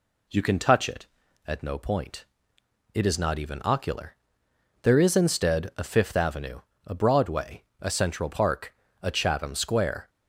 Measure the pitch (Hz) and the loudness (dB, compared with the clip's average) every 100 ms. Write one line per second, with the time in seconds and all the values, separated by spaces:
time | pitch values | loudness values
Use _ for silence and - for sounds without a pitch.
0 | _ _ _ 104 104 92 - 127 - - | _ _ _ 0 2 0 4 4 2 -8
1 | - _ _ _ - 76 69 69 - 101 | -18 _ _ _ -10 -8 -6 -6 -4 -4
2 | 65 - - _ _ _ _ _ _ 107 | -6 -16 -20 _ _ _ _ _ _ -2
3 | 101 82 80 76 71 71 101 139 - - | 0 0 -2 -2 -6 -6 -2 -2 -2 -8
4 | - _ _ _ _ _ _ _ 117 131 | -10 _ _ _ _ _ _ _ 4 6
5 | 180 185 175 - 85 82 87 - 101 113 | 6 4 2 2 2 0 -2 -8 0 2
6 | 101 90 82 71 69 64 _ _ - 87 | 2 0 0 -4 -10 -12 _ _ -12 0
7 | 113 139 123 78 - - _ _ 92 - | 4 4 2 -2 -6 -14 _ _ -6 0
8 | 92 - 76 - 101 71 - _ _ _ | -2 -2 -6 0 0 0 -8 _ _ _
9 | 92 - 92 73 71 67 - 113 82 - | -4 0 0 0 -4 -6 -2 0 0 -4
10 | - _ | -12 _